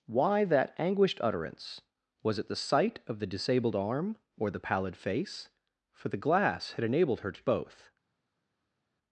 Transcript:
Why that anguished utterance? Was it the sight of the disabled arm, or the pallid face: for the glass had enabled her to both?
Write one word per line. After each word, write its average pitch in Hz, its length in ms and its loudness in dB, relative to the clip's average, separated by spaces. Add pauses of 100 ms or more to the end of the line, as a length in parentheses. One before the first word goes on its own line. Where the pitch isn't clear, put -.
Why 190 400 2
that 156 320 2
anguished 190 440 2
utterance? 87 600 -4 (420)
Was 107 160 0
it - 100 -8
the 104 80 -4
sight 165 520 0
of 110 120 -6
the 104 80 -4
disabled 117 480 0
arm, 131 420 -2 (200)
or 104 140 -2
the 95 80 -8
pallid 95 380 -2
face: - 520 -6 (440)
for - 160 -8
the - 80 -4
glass 139 560 0
had 117 120 -2
enabled 127 360 2
her 98 100 -4
to - 100 -16
both? - 520 -2 (1200)